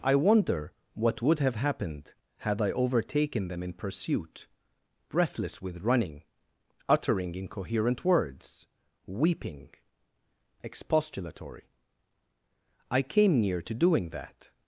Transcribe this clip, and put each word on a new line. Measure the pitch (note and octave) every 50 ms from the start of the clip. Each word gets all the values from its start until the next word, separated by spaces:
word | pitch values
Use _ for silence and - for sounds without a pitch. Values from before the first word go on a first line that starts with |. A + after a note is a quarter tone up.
| -
I | C#3 C#3
wonder | C#3 D3 F#3+ A3+ A3 E3 - F#2+ D#2 D2+ D2+ _ _ _ _ _
what | G#2+ A2 A#2 - -
would | A2+ C#3 E3 D#3
have | C#3+ C3+ B2
happened | G#2 B2+ D3 C#3+ - G2+ E2 D2+ D2 C#2+ - - _ _ _ _
had | _ - G#2+ G#2 G2+
I | G#2+ G2+
overtaken | E2 B2+ B2+ B2+ C3+ C#3 - - - D3 D3+ D3 - A#2 F#2+ F2
them | F2+ F2
in | F2+ F2+ F2+
pursuit, | - - G2 - - - - D3+ A2 D#2+ - _ - - _ _ _ _ _ _ _ _ _ _ _ _ _
breathless | - D#3+ F3 - - - G2 E2+ - -
with | F#2 F#2+ F2 F2 F2
running, | A2+ B2+ B2 G#2 E2 D2 D2 - _ _ _ _ _ _ _ _ _ _ _ - -
uttering | D3 D3+ - - A2+ F#2+ F#2 F2 E2+
incoherent | F#2 F#2+ - - G2+ F2+ D2+ A2+ A2 G#2+ A#2+ B2+ - -
words, | F3+ F#3 C#3+ F2 C#2 C2+ - - - - - - _ _ _ _ _ _ _ _
weeping, | - F#2 G#2+ C#3+ F3+ E3+ - - G2+ D2+ C#2 C#2 C#2 - _ _ _ _ _ _ _ _ _ _ _ _ _ _ _ _ _ -
expostulatory. | A2+ - - - _ D#3+ D#3 C#3+ - - G2 F2+ D#2+ - - E2 C#2+ B1 A#1+ _ _ _ _ _ _ _ _ _ _ _ _ _ _ _ _ _ _ _ _ _ _ _ _ _ _
I | - C3+
came | C#3 - - G#3 G#3 G3+ D#3+ B2
near | G#2 G2 F#2 F2
to | E2+ - A2
doing | A#2+ D#3 F#3 E3+ A#2 F2+ D#2+
that. | D#2 C#2+ C2+ - - _ - _ _ _ _